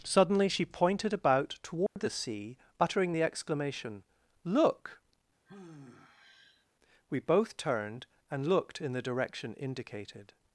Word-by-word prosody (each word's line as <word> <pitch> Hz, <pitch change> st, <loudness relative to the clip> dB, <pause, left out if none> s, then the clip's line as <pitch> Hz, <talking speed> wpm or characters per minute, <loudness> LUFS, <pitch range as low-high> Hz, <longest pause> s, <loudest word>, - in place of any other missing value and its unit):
Suddenly 195 Hz, +1 st, +5 dB
she 175 Hz, 0 st, +1 dB
pointed 200 Hz, +6 st, +1 dB
about 140 Hz, -8 st, +3 dB
toward 195 Hz, +4 st, -3 dB
the 215 Hz, -, -1 dB
sea, 110 Hz, -1 st, -6 dB, 0.2 s
uttering 180 Hz, 0 st, +3 dB
the 160 Hz, -1 st, +2 dB
exclamation, 140 Hz, -, -4 dB, 0.4 s
"look." -, -, +2 dB, 2.1 s
We -, -, -1 dB
both 170 Hz, -, +3 dB
turned 115 Hz, -4 st, -3 dB, 0.2 s
and 140 Hz, -1 st, -4 dB
looked 190 Hz, +1 st, +1 dB
in 145 Hz, -6 st, -5 dB
the 125 Hz, -, -3 dB
direction 125 Hz, -3 st, -4 dB
indicated. 115 Hz, -7 st, -10 dB
145 Hz, 115 wpm, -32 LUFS, 125-185 Hz, 2.1 s, Suddenly